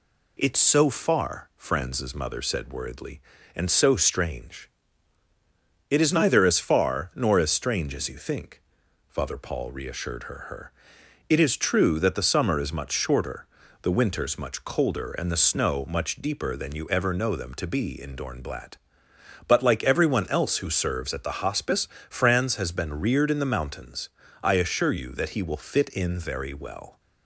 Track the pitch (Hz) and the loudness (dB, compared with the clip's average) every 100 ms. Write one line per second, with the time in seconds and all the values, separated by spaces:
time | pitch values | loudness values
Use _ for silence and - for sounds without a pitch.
0 | _ _ _ - 135 - - 147 147 - | _ _ _ -2 0 2 4 6 6 2
1 | - 160 82 - - _ - 78 64 64 | 0 2 0 -6 -14 _ -2 0 0 -4
2 | 65 69 62 58 - 60 57 65 62 64 | -6 -6 -6 -4 -4 -4 -6 -8 -8 -8
3 | 67 - _ - - - 90 - 139 117 | -12 -14 _ -20 -14 -4 0 6 6 6
4 | - - 85 64 - - - _ _ _ | 2 2 -2 -4 -14 -18 -20 _ _ _
5 | _ _ _ _ _ _ _ _ _ 147 | _ _ _ _ _ _ _ _ _ 2
6 | 156 202 214 120 92 - - 143 69 65 | 4 4 6 6 6 4 2 2 4 -2
7 | 90 - 117 98 80 - 127 104 73 69 | -6 -2 4 4 4 0 -2 -2 -2 -6
8 | - - - 143 - - _ _ _ _ | -8 -8 -6 -6 -6 -20 _ _ _ _
9 | _ - 69 65 - 65 62 67 65 62 | _ -4 -4 -6 -6 -6 -6 -8 -8 -8
10 | - 58 - - - - - _ - - | -8 -8 -10 -12 -12 -14 -14 _ -20 -20
11 | - _ _ 156 151 - - 226 120 78 | -20 _ _ 4 4 2 2 4 4 4
12 | 92 90 - 156 113 76 71 80 71 - | 2 2 0 2 2 0 -2 -4 -4 -4
13 | - 135 73 - - _ - _ 92 92 | 2 2 0 -8 -14 _ -20 _ 0 2
14 | 113 - 69 - 67 - - - 127 73 | 2 0 -4 -4 -8 -8 -4 0 0 0
15 | 62 - 87 82 - 139 107 69 67 85 | -6 -4 -2 2 2 2 0 0 -2 -2
16 | 80 - 147 147 69 64 69 76 78 92 | -2 -6 -6 -4 -4 -4 -6 -6 -2 0
17 | 92 90 113 71 62 65 85 135 95 64 | 0 -2 -2 -2 -6 -8 -4 -2 -4 -6
18 | 69 67 67 62 65 60 - - _ _ | -10 -10 -10 -10 -10 -10 -12 -20 _ _
19 | _ _ - - - 120 127 110 131 135 | _ _ -20 -20 2 4 6 4 2 4
20 | 165 123 90 151 147 - 87 - 73 64 | 4 2 2 0 0 -2 -2 -2 -2 -4
21 | 65 - - - 95 107 - 190 - - | -6 -6 -6 -2 -2 -2 -2 -2 -4 -12
22 | - - 123 123 131 117 90 87 80 73 | -16 2 4 4 2 -2 -2 -2 -4 -2
23 | 101 135 147 147 139 104 73 67 62 - | 0 2 2 0 0 0 -2 -8 -12 -12
24 | - _ - - 92 95 90 - 160 90 | -12 _ -20 -4 2 2 2 0 0 0
25 | 64 - 82 107 82 76 - 143 139 - | -4 -6 -4 -4 -4 -6 0 0 0 -2
26 | 87 90 80 67 67 69 58 50 50 _ | -2 -2 -4 -6 -8 -8 -12 -12 -16 _
27 | _ _ | _ _